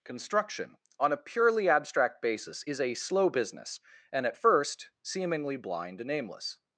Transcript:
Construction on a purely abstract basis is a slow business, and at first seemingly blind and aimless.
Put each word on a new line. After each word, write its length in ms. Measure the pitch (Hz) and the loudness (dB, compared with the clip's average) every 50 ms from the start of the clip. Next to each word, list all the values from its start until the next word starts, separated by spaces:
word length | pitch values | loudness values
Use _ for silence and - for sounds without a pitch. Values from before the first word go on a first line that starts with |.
| _ | _
Construction 720 | - 127 120 - - 202 214 202 208 - - 90 62 - _ _ _ _ - | -12 -12 -12 -8 0 0 0 0 0 -8 -8 -8 -10 -10 _ _ _ _ 0
on 120 | 135 147 | 2 2
a 60 | 147 | 2
purely 520 | 143 _ - - 233 233 233 226 220 196 175 | 0 _ -6 0 4 4 4 4 4 4 6
abstract 520 | 151 147 143 - - 151 127 117 - _ | 4 4 4 0 2 2 2 2 0 _
basis 420 | - 117 110 107 - 85 80 - - | -2 0 0 -2 -6 -12 -12 -10 -8
is 160 | 147 143 131 | -6 -2 -2
a 140 | 139 127 117 | -2 -2 -2
slow 340 | - - - 185 190 190 175 | -4 -4 -2 2 4 4 4
business, 520 | 135 135 113 98 - 67 - - - - _ - - - _ _ | 4 2 0 -2 -6 -14 -14 -14 -14 -14 _ -20 -20 -20 _ _
and 120 | - 135 127 | -4 -2 -2
at 100 | 117 - | -2 -4
first 540 | - - 233 196 147 143 - - - - - _ _ | 4 4 6 6 6 2 0 -8 -12 -16 -20 _ _
seemingly 540 | _ - - 190 185 175 165 151 147 143 139 | _ -8 -6 -4 -2 -2 -2 -2 -2 -4 -6
blind 440 | 131 113 95 87 82 87 90 92 95 | -6 -6 -6 -4 -4 -4 -8 -8 -10
and 100 | 117 131 | -6 -4
aimless. 480 | 147 151 123 95 - - - - - _ _ _ _ | -4 -4 -4 -6 -12 -10 -12 -12 -12 _ _ _ _